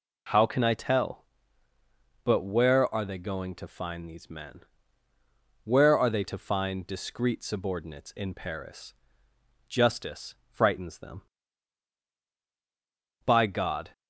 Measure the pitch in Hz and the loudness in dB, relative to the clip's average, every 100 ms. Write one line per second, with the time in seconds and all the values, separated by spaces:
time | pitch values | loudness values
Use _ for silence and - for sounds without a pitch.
0 | _ _ - 107 113 - 117 113 - 131 | _ _ 0 4 4 2 2 0 0 0
1 | 107 - _ _ _ _ _ _ _ _ | 0 -8 _ _ _ _ _ _ _ _
2 | _ _ - 107 95 107 127 131 131 110 | _ _ 2 2 2 2 4 4 2 -2
3 | 101 95 98 98 95 87 90 - 87 85 | -4 -6 -4 -4 -4 -8 -12 -8 -8 -6
4 | 85 82 - 80 73 - - _ _ _ | -10 -14 -14 -12 -12 -16 -20 _ _ _
5 | _ _ _ _ _ _ - 131 147 147 | _ _ _ _ _ _ 2 6 6 6
6 | 120 107 98 98 - 98 95 95 87 95 | 4 2 -2 -6 -2 -2 0 -4 -6 -8
7 | - - 123 - - 101 95 90 80 73 | -8 -2 0 0 -6 -6 -4 -4 -8 -14
8 | - - 98 90 92 78 67 - - _ | -14 -8 -8 -6 -8 -8 -12 -16 -20 _
9 | _ _ _ _ _ _ _ - 117 - | _ _ _ _ _ _ _ 2 2 2
10 | 82 73 - - _ _ 107 82 87 - | -12 -12 -16 -20 _ _ 2 2 -8 -12
11 | - 95 _ _ _ _ _ _ _ _ | -16 -16 _ _ _ _ _ _ _ _
12 | _ _ _ _ _ _ _ _ _ _ | _ _ _ _ _ _ _ _ _ _
13 | _ _ - 117 110 95 90 76 80 _ | _ _ 4 4 4 0 -2 -4 -8 _